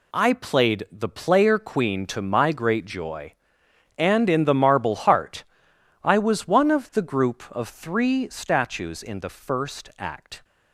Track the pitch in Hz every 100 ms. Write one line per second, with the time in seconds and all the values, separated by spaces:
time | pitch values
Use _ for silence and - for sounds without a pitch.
0 | _ - 226 247 - 139 120 107 - 101
1 | 107 - - 190 214 214 - 143 117 95
2 | 95 - 98 104 151 151 117 113 92 98
3 | 80 78 73 _ _ _ _ _ _ -
4 | 170 220 220 160 151 139 135 139 117 104
5 | - 120 76 - - _ _ _ _ _
6 | 156 202 214 214 - 214 294 302 240 -
7 | 175 135 127 117 - - 117 - 160 202
8 | 254 262 254 - - 156 120 - 85 82
9 | - 98 92 - - 127 143 - - -
10 | 92 73 _ - _ _ _